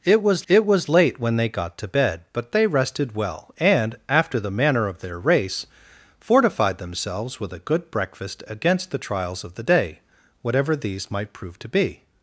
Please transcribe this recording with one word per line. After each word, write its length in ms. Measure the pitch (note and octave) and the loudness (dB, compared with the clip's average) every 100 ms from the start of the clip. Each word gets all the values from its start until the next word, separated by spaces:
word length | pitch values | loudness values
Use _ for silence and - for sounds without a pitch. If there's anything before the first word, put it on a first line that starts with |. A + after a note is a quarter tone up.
It 200 | E3+ G#3+ | 4 4
was 240 | G#3 F#3 - | 4 0 4
it 200 | G3+ G#3 | 4 6
was 240 | G3 D3 | 2 4
late 280 | E3 D#3 - | 4 4 2
when 200 | A#2 A#2 | 0 2
they 100 | A2+ | 0
got 300 | G2+ E2+ - | -2 -6 -8
to 100 | G2 | -2
bed, 320 | C#3 A#2+ E2 - | 0 0 -2 -8
but 180 | - A#2+ | -8 -2
they 140 | G#3+ A3 | 0 2
rested 500 | D3 B2+ - C#3 G#2+ | 2 0 -2 -4 -2
well, 380 | G2+ D#2+ - - | -4 -6 -14 0
and, 380 | F3 D#3+ A2+ - - | 2 2 0 -6 0
after 300 | C#3+ E3 A#2+ | 0 2 -4
the 100 | G2+ | -2
manner 380 | G2+ D3 B2+ G#2 | 0 2 2 -2
of 120 | F2+ | -4
their 180 | F2+ F2 | -10 -4
race, 480 | A#2 E3+ F#2+ - - _ - - _ _ | 0 0 0 -8 -12 _ -20 -20 _ _
fortified 560 | - B3 B3 - G2+ F#2 | 2 4 4 2 0 0
themselves 640 | F2 F2 G2+ F#2 B2 - | -8 -6 -6 -6 -6 -6
with 140 | F#2+ | -8
a 60 | F2+ | -8
good 300 | - E3 F3 | -2 -2 -2
breakfast 540 | - F#2+ - G2 - - | -4 -4 -6 -12 -10 -14
against 440 | G#2+ E3 F#3 - | -2 0 0 -2
the 80 | C3 | -8
trials 460 | - G2 F2+ F2+ | -4 -4 -2 -6
of 100 | F2 | -10
the 80 | F2 | -8
day, 380 | B2 F3 F2 D#2+ _ _ _ _ | 0 2 0 -8 _ _ _ _
whatever 340 | A#2+ B2+ C#3 D3+ | 0 0 0 -2
these 340 | A2 F#2+ - | -2 -6 -6
might 220 | G2+ G#2 | -6 -6
prove 260 | - F2+ F2 | -10 -14 -12
to 80 | A2+ | -4
be. 360 | G3 D#3+ - _ _ | -2 -2 -4 _ _